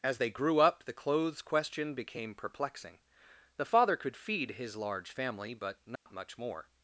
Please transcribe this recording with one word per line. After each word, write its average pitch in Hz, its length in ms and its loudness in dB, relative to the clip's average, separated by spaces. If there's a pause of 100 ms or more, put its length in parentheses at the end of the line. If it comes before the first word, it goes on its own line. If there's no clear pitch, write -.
As 127 160 0
they 117 120 2
grew 151 300 2
up 165 240 6
the - 100 -8
clothes 156 480 0
question 151 520 0
became 113 400 -8
perplexing. - 680 -8 (580)
The 143 80 -2
father 226 320 6
could - 180 -4
feed 156 360 -4
his 107 240 -6
large 101 360 -4
family, 117 420 -4
but 101 320 -8
not - 280 -14
much 92 240 -10
more. 104 320 -8 (140)